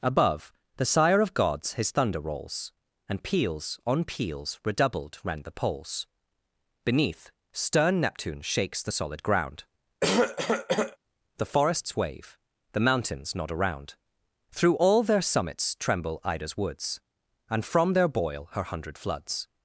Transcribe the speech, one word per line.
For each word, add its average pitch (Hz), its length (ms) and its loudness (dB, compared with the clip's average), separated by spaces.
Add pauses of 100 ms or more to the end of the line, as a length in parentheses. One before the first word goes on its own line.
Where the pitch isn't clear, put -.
Above, 123 480 2 (260)
the - 80 2
sire 170 360 4
of 208 140 0
gods 80 380 2
his - 180 -2
thunder 107 280 2
rolls, 73 520 -6 (360)
And 98 160 -4
peals 92 640 -2
on 143 180 2
peals 73 640 -4
redoubled 107 580 -2
rend 78 200 -4
the - 80 -12
poles. - 560 -4 (760)
Beneath, 120 440 2 (220)
stern 170 500 2
Neptune 82 400 -4
shakes - 400 -2
the - 100 -6
solid 78 320 -6
ground; 80 420 0 (1700)
The 107 80 -2
forests 151 500 0
wave, 82 420 -4 (340)
the - 80 0
mountains 113 560 0
nod 80 160 -4
around; 80 420 -2 (560)
Through 175 260 4
all 202 280 6
their 208 180 4
summits - 540 -2
tremble 82 480 -2
Ida's 78 320 -4
woods, - 440 -6 (480)
And 113 160 -2
from 175 280 2
their 180 160 4
boil 78 440 -4
her 98 120 -2
hundred 78 340 -8
floods. - 480 -6 (180)